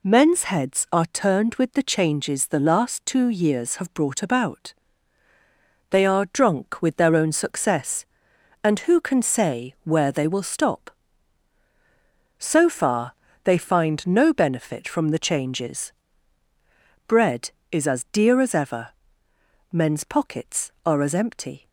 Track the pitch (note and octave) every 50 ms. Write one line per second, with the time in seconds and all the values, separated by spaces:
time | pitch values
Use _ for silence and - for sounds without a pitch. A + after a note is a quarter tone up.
0 | - F#3+ G#3+ B3 D4 D#4+ F4+ - - - G3+ D#3+ C3 C3 - - - _ - E3+
1 | E3+ - - - - G3+ F#3+ G3 G#3+ A#3 - - B3+ B3+ _ C#4 - - - -
2 | A3 D#3 D3+ C#3+ - - C#3+ C3+ - - - D3 C#3 D#3+ E3 G3+ A#3+ - - -
3 | _ - - C4 B3 A#3+ A3 F3 F3 D#3 C3+ B2 A#2+ A#2 - - F#3 E3+ _ -
4 | D3+ C#3 C3 - G#3 F3+ B3 B3+ A#3 D#3 F#2+ _ _ - _ _ _ _ _ _
5 | _ _ _ _ _ _ _ _ _ _ _ _ _ _ _ _ _ _ - F#3+
6 | G3 G3 F#3+ G3 G3+ F#3 - - C4+ G#3+ D#3+ B2+ - _ - - - E3 - -
7 | E3+ E3 D#3+ D#3+ D#3 D#3 D3+ - - - - - - A3 F#3 D#3 - - - -
8 | - _ _ _ _ _ _ _ _ _ _ _ - G#3+ G#3+ G3+ - - F4 E4+
9 | - - C4+ B3+ A3+ - - - G#3+ D#3+ C3 A#2 B2 B2+ _ _ _ D#3 D#3 D#3+
10 | C#3+ C#3 C#3 D#3 D3 D#3 F3+ G3 F#3 - - - D#4 A#3+ - - _ - _ _
11 | _ _ _ _ _ _ _ _ _ _ _ _ _ _ _ _ _ _ _ _
12 | _ _ _ _ _ _ _ _ - - - D#4 E4+ E4+ - - E3 C3+ B2 A#2+
13 | A#2 B2 _ _ _ _ _ _ _ - F3+ E3 - - F#3+ F3 D#3+ D#3+ D#3 D3
14 | - F3+ F3+ A3 C#4+ D#4+ D4+ - E3+ C#3 C3 A#2 - - B2 - - - - E3+
15 | D#3+ D3+ D#3 D#3+ - - F3 C#3+ C3 C3 B2+ - B2 - - - - - _ _
16 | _ _ _ _ _ _ _ _ _ _ _ _ _ _ _ _ _ _ _ _
17 | _ - A3 A3+ A3+ E3+ B2 A#2+ - - _ _ _ _ - D#3+ C3+ D3+ C3 B2
18 | - _ - G#3+ G#3 A#3 B3 B3+ C4 A#3+ - D#3+ C#3+ - - A#2 A#2 - _ _
19 | _ _ _ _ _ _ _ _ _ _ _ _ _ _ - E3 D#3+ D#3 D3+ C#3+
20 | - _ - G3 - _ - B2 - _ - - - - _ _ _ E3+ D3+ C#3+
21 | C#3+ C#3+ D3+ F3+ A3 A#3 - - - C3+ C#3 C3+ _ _